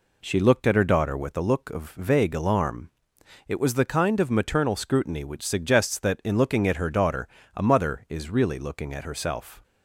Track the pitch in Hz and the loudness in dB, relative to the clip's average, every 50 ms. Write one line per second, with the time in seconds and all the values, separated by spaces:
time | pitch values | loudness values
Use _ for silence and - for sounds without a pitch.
0 | _ _ _ _ - - - 95 95 120 127 - - 117 101 107 101 85 90 82 | _ _ _ _ -8 -2 0 4 6 4 4 4 4 2 4 4 4 4 4 2
1 | 78 71 69 69 69 71 - 82 85 101 131 139 _ - - 82 78 - - - | 2 0 -2 -6 -6 -6 -6 -4 0 0 -2 -2 _ -10 -10 -10 -10 -12 -12 -8
2 | 90 98 139 147 113 85 80 80 80 95 107 101 82 69 58 60 78 - _ _ | -2 0 2 2 2 0 -2 -2 0 2 2 2 0 -2 -4 -8 -14 -18 _ _
3 | _ _ _ _ _ - - - _ - 104 - - 135 117 135 127 - - 160 | _ _ _ _ _ -20 -20 -20 _ -6 -2 0 0 0 2 0 -2 0 2 2
4 | 175 196 220 196 175 127 117 107 104 - - 156 151 127 104 - - - 135 135 | 2 2 2 0 0 2 2 0 0 0 0 0 0 0 -2 -4 -2 0 0 0
5 | - - 82 76 69 69 73 - - - - 95 82 80 131 117 - - - - | 0 -2 -6 -6 -6 -8 -10 -8 -6 -4 -4 -4 2 4 4 4 4 2 -6 -2
6 | - 101 92 - _ 110 101 110 135 - - 113 101 95 87 80 90 80 76 104 | -2 -2 -2 -2 _ -2 0 0 2 2 2 2 2 2 0 0 -2 0 2 2
7 | 98 85 69 65 60 _ - - - _ _ - 95 113 135 127 90 76 64 - | 2 2 0 -4 -10 _ -16 -20 -20 _ _ -2 2 2 2 2 2 -2 -4 -8
8 | - _ 80 80 76 73 98 127 127 87 71 65 67 71 71 - 76 71 69 71 | -10 _ -10 -8 -8 -4 0 0 0 0 -2 -6 -8 -10 -8 -8 -10 -8 -8 -10
9 | - 76 73 - - 87 67 58 - - - - _ _ _ _ | -10 -10 -10 -6 -4 -4 -6 -6 -10 -14 -20 -20 _ _ _ _